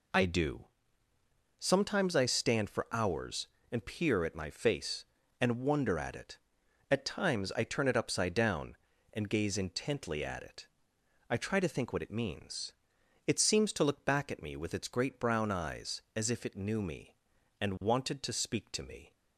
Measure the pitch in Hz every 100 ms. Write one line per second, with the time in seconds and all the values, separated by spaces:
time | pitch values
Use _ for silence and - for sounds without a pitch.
0 | _ - 92 87 76 57 - _ _ _
1 | _ _ _ _ _ _ - 185 208 202
2 | 190 165 123 - - 113 101 - - 113
3 | 107 76 64 - - _ _ 120 - -
4 | 165 101 80 80 76 - 117 82 - -
5 | - _ _ _ 120 117 131 147 123 82
6 | 67 62 - - _ _ _ _ _ 139
7 | - - 196 113 95 - 113 - 135 120
8 | - - 90 90 113 80 62 - _ _
9 | _ 113 104 110 107 101 95 - - 143
10 | - 76 67 64 - - - _ _ _
11 | _ _ _ 120 - 196 180 - 120 90
12 | - 107 113 69 73 - - _ _ _
13 | _ _ - 147 - 214 214 - 151 -
14 | - 139 - - 76 71 82 98 - 123
15 | 135 - 120 113 107 95 78 58 - -
16 | _ 110 110 117 120 - 98 110 95 65
17 | - _ _ _ _ _ 101 95 101 123
18 | 127 143 - - - 113 - - 64 60
19 | - _ _